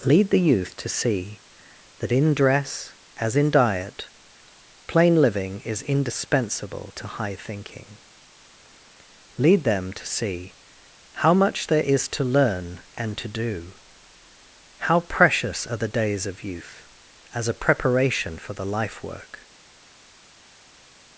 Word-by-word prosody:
Lead 170 Hz, +10 st, +5 dB
the 195 Hz, -1 st, +5 dB
youth 130 Hz, -, +2 dB
to -, -, -7 dB
see 105 Hz, -2 st, -2 dB, 0.6 s
that -, -, -5 dB
in 145 Hz, +5 st, +4 dB
dress, 135 Hz, 0 st, +1 dB, 0.2 s
as 115 Hz, +2 st, -2 dB
in 145 Hz, +1 st, +3 dB
diet, 100 Hz, -8 st, +1 dB, 0.8 s
plain 170 Hz, 0 st, +5 dB
living 100 Hz, -10 st, +2 dB
is 110 Hz, -2 st, -6 dB
indispensable 140 Hz, -3 st, -2 dB
to -, -, -10 dB
high 100 Hz, -3 st, -6 dB
thinking. 100 Hz, +1 st, -13 dB, 1.4 s
Lead 165 Hz, +7 st, +5 dB
them 95 Hz, -6 st, -1 dB
to -, -, -12 dB
see 95 Hz, -5 st, -4 dB, 0.6 s
how 165 Hz, +3 st, +4 dB
much 195 Hz, +1 st, +2 dB
there 155 Hz, -1 st, +2 dB
is 140 Hz, -1 st, +2 dB
to 140 Hz, -, -2 dB
learn 100 Hz, -10 st, +1 dB, 0.2 s
and 110 Hz, -3 st, -6 dB
to 115 Hz, -, -6 dB
do; 105 Hz, -5 st, -6 dB, 1.0 s
how 170 Hz, +1 st, +3 dB
precious 170 Hz, -, +3 dB
are 120 Hz, -, -5 dB
the 110 Hz, 0 st, -5 dB
days 105 Hz, -5 st, -1 dB
of 95 Hz, 0 st, -9 dB
youth 90 Hz, -5 st, -12 dB, 0.5 s
as 120 Hz, -1 st, -3 dB
a 115 Hz, -, -1 dB
preparation 125 Hz, -10 st, +1 dB
for 105 Hz, -, -11 dB
the 95 Hz, -, -8 dB
life 105 Hz, +1 st, -5 dB
work. -, -, -13 dB
115 Hz, 125 wpm, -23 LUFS, 100-140 Hz, 1.4 s, Lead